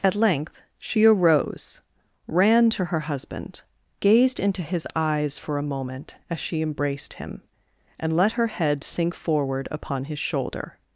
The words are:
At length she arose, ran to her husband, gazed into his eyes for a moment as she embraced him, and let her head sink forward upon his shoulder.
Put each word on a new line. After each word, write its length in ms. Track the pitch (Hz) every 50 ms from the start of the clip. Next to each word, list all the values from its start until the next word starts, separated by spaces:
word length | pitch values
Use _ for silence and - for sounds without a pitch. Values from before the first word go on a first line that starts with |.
| -
At 120 | 190 185
length 440 | 202 220 208 165 135 156 - _ - _ _ _ _
she 260 | - - - 214 214
arose, 760 | 220 220 190 180 165 156 143 - - - - - - - - _ _ _ _ _ _ _ _ _
ran 440 | - - 175 196 214 226 233 233 226
to 140 | - - 180
her 160 | 165 180 156
husband, 600 | 143 151 147 135 - _ - - - - - - _ _ _ _ _ _ _ _
gazed 400 | - 196 214 233 254 254 - -
into 240 | - 202 180 - 160
his 240 | 147 180 170 - - -
eyes 420 | 160 160 156 151 151 151 143 -
for 220 | - - - 147 143
a 40 | 147
moment 520 | 147 139 135 135 127 131 131 151 - - - _ _
as 100 | 170 -
she 240 | - - 170 156 160
embraced 500 | 156 147 143 143 143 139 139 - - -
him, 300 | - - 80 - - _ _ _ _ _ _ _ _ _ _ _ -
and 160 | - 160 160
let 160 | 165 190 220
her 160 | - 240 233
head 360 | 220 - - 170 147 147 143 -
sink 300 | - - - 165 170 170
forward 540 | - - - 156 151 139 135 135 135 135 -
upon 340 | - 147 - - 139 131 139
his 140 | 139 151 143
shoulder. 580 | - - - 143 127 - - - - - - _ _ _ _